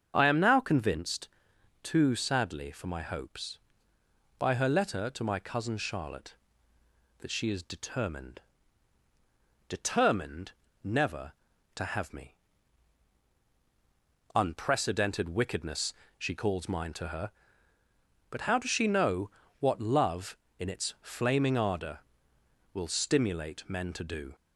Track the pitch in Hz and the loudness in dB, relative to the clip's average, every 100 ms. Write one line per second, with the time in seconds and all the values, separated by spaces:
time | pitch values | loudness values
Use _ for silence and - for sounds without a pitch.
0 | _ - 139 151 202 269 - 147 107 80 | _ 4 6 8 8 6 6 4 4 0
1 | 87 - - _ _ _ _ _ - 160 | -4 -8 -10 _ _ _ _ _ 0 4
2 | 143 117 - 131 104 76 71 - 92 85 | 4 4 0 0 0 -4 -8 -8 -6 -6
3 | 80 82 65 - - - _ _ _ _ | -4 -6 -8 -12 -12 -14 _ _ _ _
4 | _ _ _ _ 131 127 131 156 202 101 | _ _ _ _ 0 2 4 2 2 -2
5 | 113 - 110 98 - 120 117 110 - 101 | -4 -2 -2 -2 -2 -4 -2 -4 -4 -6
6 | 76 67 - - _ _ _ _ _ _ | -6 -10 -14 -20 _ _ _ _ _ _
7 | _ _ - - 110 98 - - - 131 | _ _ -8 -4 -2 -2 -6 -14 -6 -2
8 | 104 71 65 - _ _ _ _ _ _ | -2 -4 -12 -18 _ _ _ _ _ _
9 | _ _ _ _ _ _ _ 90 - 233 | _ _ _ _ _ _ _ -6 -2 4
10 | 247 107 76 76 92 _ _ _ 98 123 | 4 2 -2 -10 -12 _ _ _ -2 0
11 | 143 76 69 _ _ _ _ - 95 107 | 0 -2 -12 _ _ _ _ -8 -4 -4
12 | 92 71 - _ _ _ _ _ _ _ | -6 -10 -16 _ _ _ _ _ _ _
13 | _ _ _ _ _ _ _ _ _ _ | _ _ _ _ _ _ _ _ _ _
14 | _ _ _ - 92 - - 135 - 107 | _ _ _ 0 0 -2 0 0 0 0
15 | 101 101 85 87 120 85 80 76 - - | 0 0 -2 0 0 -2 -6 -6 -6 -8
16 | _ _ - - 107 95 87 87 82 78 | _ _ -8 -2 0 0 -2 -4 -4 -6
17 | 80 78 107 _ _ _ _ _ _ _ | -8 -6 -8 _ _ _ _ _ _ _
18 | _ _ _ - - 247 247 - 220 196 | _ _ _ -6 0 0 2 2 4 4
19 | 143 90 101 - _ _ 135 110 107 143 | 4 2 -4 -10 _ _ 0 2 2 4
20 | 110 87 98 - _ _ 92 - - - | 2 0 -8 -14 _ _ -6 -4 -8 -8
21 | - - 120 135 135 127 107 87 82 76 | -16 -2 2 2 2 2 2 0 -4 -10
22 | _ _ _ _ _ _ _ 98 85 - | _ _ _ _ _ _ _ -6 -4 -2
23 | - 147 110 85 78 78 - 92 90 - | 2 4 4 0 -6 -10 -6 -4 -4 -6
24 | 82 82 69 - _ | -6 -6 -8 -14 _